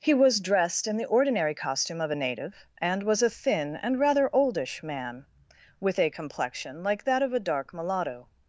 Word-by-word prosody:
He 305 -1 +5
was 260 -4 +6
dressed 185 +1 +2
in 215 0 -1
the 230 - -2
ordinary 225 - +3
costume 150 +4 -2
of 160 - -1
a 150 - -1
native 135 - -5
and 185 +4 -1
was 215 +1 +2
a 235 - +5
thin 155 - -2
and 250 +8 -2
rather 285 -2 +3
oldish 260 - +1
man, 135 -4 -8 0.5
with 195 -1 -1
a 155 - +4
complexion 150 0 -7
like 205 +1 -1
that 260 0 +2
of 265 -2 0
a 250 - +2
dark 140 -6 -3
mulatto. 170 -8 -4
190 Hz, 190 wpm, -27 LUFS, 150-245 Hz, 0.5 s, was